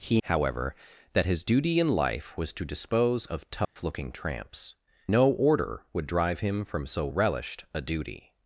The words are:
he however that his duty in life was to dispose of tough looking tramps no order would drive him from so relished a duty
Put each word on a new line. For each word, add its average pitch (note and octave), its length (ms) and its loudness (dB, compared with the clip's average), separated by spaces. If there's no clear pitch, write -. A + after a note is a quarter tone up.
he A2+ 220 4
however C#2 500 0
that F2+ 100 4
his F2+ 180 2
duty D#3+ 380 2
in E3 80 2
life C#2 480 0
was E2 160 -4
to E2 140 -6
dispose A#2+ 580 0
of - 240 -8
tough - 340 -4
looking C#2+ 300 -6
tramps - 640 -6
no B2+ 180 6
order C3 540 2
would D#2+ 140 -4
drive E2+ 320 0
him G2+ 240 -2
from D#2 240 -6
so D2+ 220 -2
relished D2 640 -2
a D#2 80 -4
duty - 540 -6